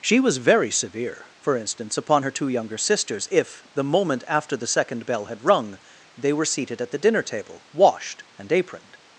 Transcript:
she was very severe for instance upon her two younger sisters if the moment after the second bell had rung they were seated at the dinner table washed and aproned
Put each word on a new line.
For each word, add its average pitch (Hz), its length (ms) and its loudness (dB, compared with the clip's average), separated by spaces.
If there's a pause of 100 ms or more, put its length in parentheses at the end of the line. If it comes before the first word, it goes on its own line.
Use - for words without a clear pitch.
she 226 160 4
was 233 180 2
very 135 340 4
severe 107 560 -6 (120)
for 139 160 0
instance 110 400 -8
upon 147 280 2
her 135 100 -4
two 139 160 -4
younger 113 300 -4
sisters - 520 -2
if - 440 0
the 139 100 0
moment 147 420 0
after 151 300 -2
the 117 100 -8
second 123 380 -2
bell 110 220 -4
had 110 180 -12
rung 127 340 2 (380)
they 139 160 0
were 151 140 0
seated 120 340 -4
at 123 100 -6
the 139 80 -6
dinner 196 240 2
table - 520 -10
washed 143 500 4 (140)
and 101 120 -16
aproned 180 460 -2 (220)